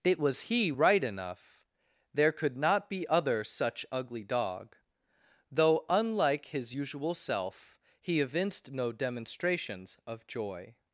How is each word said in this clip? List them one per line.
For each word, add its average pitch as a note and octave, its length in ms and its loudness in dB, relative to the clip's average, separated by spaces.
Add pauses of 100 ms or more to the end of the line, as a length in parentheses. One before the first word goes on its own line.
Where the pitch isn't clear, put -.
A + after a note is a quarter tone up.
It F3+ 160 4
was C#3+ 240 2
he A3 300 2
right D#3+ 340 4
enough, F#2+ 640 -8 (480)
there D3+ 180 4
could C#3 260 -2
not F3 320 0
be F#3 180 -4
other C#3 380 2
such - 460 -4
ugly A#2+ 320 -6
dog, G2+ 520 -4 (760)
though, D#3+ 380 4
unlike G3 580 2
his B2 280 -4
usual C#3+ 420 -4
self, - 640 -6 (220)
he E3 200 0
evinced D3+ 500 -2
no B2+ 220 -2
demonstrations B2 1120 -4
of A2+ 200 -12
joy. G#2 480 -6 (180)